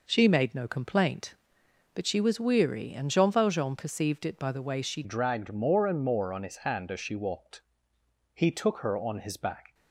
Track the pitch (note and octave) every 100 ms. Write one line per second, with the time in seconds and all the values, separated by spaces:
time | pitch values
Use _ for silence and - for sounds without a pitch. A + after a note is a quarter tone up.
0 | - - A3+ D#3+ B2+ C3+ A#2+ C3+ B2 G3
1 | F3 - - - _ _ _ _ _ -
2 | - G#3 G#3+ G#3+ A#3 A#3+ D3+ A2+ - -
3 | C#3+ F#3 G3 G#3+ G#3+ E3 C#3 C3+ D#3 -
4 | D#3 D3 D#3+ D#3+ C#3 C3 C3+ C3+ B2 -
5 | A#2 A2 B2 A#2+ G2+ G#2 B2 G3 G3+ E3
6 | C3 A2+ F#2+ F#2+ F#2+ - C#3+ A2 F2+ F#2+
7 | - G#2 G2+ E2+ _ - _ _ _ _
8 | _ _ _ - E3+ - A3 - A2+ G2
9 | A2+ G#2 G2+ - G2 E2+ - _ _